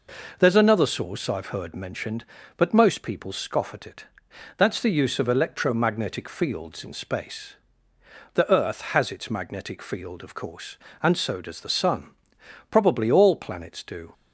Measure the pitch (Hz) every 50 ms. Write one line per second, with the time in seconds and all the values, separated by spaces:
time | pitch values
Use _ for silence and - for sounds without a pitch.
0 | _ - - - - - - _ 180 180 175 214 214 214 220 185 151 - - -
1 | 104 85 101 - - - 104 98 95 - - 101 87 82 - 90 98 92 92 -
2 | - 110 110 117 - _ - - - - _ - 175 180 - 214 233 196 - -
3 | - - 101 - - 95 95 - - - - - 98 - - 104 - - - -
4 | - _ _ _ _ _ _ - - - - - 190 226 - - - 233 175 147
5 | 135 123 - - 135 120 123 131 156 165 _ - - 139 113 117 120 113 104 110
6 | 110 95 - - - - - - 180 147 104 78 82 80 - - - - - -
7 | - _ 135 104 78 - - - - - - _ _ _ _ _ _ _ _ _
8 | _ _ - - - _ _ - 165 - 196 156 107 98 - - - - - 131
9 | 131 - 101 90 - - 110 98 92 - 101 98 - - 95 - - - - 92
10 | 92 87 90 85 85 78 - - - 85 82 - - - - _ - - - _
11 | - 165 180 - - - 104 92 80 90 82 - - - - - - 180 135 90
12 | - - _ _ _ _ _ _ _ - - - _ _ - 220 202 190 127 120
13 | 110 113 131 180 208 196 156 - - - 98 87 82 82 - - - - 98 85
14 | 82 78 _ _ _ _